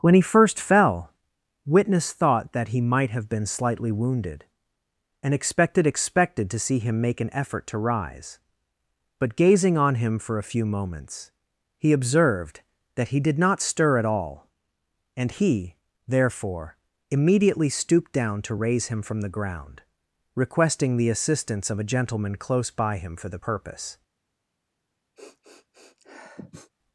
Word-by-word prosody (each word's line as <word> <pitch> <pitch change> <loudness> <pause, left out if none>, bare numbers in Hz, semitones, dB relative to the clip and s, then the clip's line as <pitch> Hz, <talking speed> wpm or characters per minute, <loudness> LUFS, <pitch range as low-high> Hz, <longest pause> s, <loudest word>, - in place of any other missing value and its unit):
When 170 +2 +8
he 190 - +10
first 220 +3 +5
fell, 110 - +4 0.5
witness 185 +1 +3
thought - - +1
that 120 -3 -3
he 125 +2 -1
might 125 +2 +1
have 110 -3 -6
been 110 -2 -3
slightly 115 +2 -2
wounded, 110 - -4 0.8
and 140 - -2
expected 170 +5 +2
expected 145 - +1
to 115 - -5
see 130 +5 0
him 115 -1 -3
make 120 0 -2
an 115 - -3
effort 140 -1 -6
to 110 - -6
rise; 105 - -5 0.8
but 125 -4 -2
gazing 185 0 +5
on 140 -4 +2
him 110 -1 -1
for 110 +1 -5
a 105 - -10
few 115 -2 -2
moments, 95 - -7 0.5
he 155 - +2
observed 125 - +1 0.3
that 120 -2 -3
he 140 +3 0
did 150 0 0
not 185 +3 +3
stir 150 -6 +3
at 115 - -1
all, 95 -10 -4 0.7
and 125 -2 -4
he, 110 - -1 0.3
therefore, 105 -10 -2 0.3
immediately 165 +2 +3
stooped 170 +5 +1
down 110 -7 -2
to 110 - -6
raise 115 +2 -1
him 110 -3 -5
from 110 +1 -7
the 100 -3 -7
ground, 85 -10 -9 0.5
requesting 130 0 +1
the 120 -1 +1
assistance 115 -4 -2
of 105 - -5
a 105 0 -6
gentleman 115 -5 -3
close 125 +3 -2
by 105 -3 -3
him 85 -2 -12
for - - -11
the - - -12
purpose. - - -8
120 Hz, 145 wpm, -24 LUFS, 105-145 Hz, 0.8 s, he